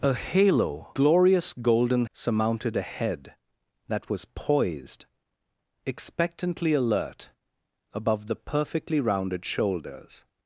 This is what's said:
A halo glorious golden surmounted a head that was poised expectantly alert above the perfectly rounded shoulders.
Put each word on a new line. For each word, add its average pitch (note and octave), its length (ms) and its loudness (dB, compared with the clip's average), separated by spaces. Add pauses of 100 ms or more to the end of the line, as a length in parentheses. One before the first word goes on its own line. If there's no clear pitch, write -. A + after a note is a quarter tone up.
A C#3 120 2
halo A#2+ 800 0
glorious F3 600 4
golden A#2+ 520 2 (100)
surmounted A2 640 0
a G2 40 2
head F2+ 540 -6 (540)
that G#2 200 -4
was G2+ 160 -4
poised F2+ 800 -2 (800)
expectantly E3+ 880 -2
alert A2 560 0 (640)
above G#2+ 340 -2
the A2 80 -2
perfectly D3+ 640 -4
rounded F#2+ 460 -2
shoulders. D2+ 800 -4 (200)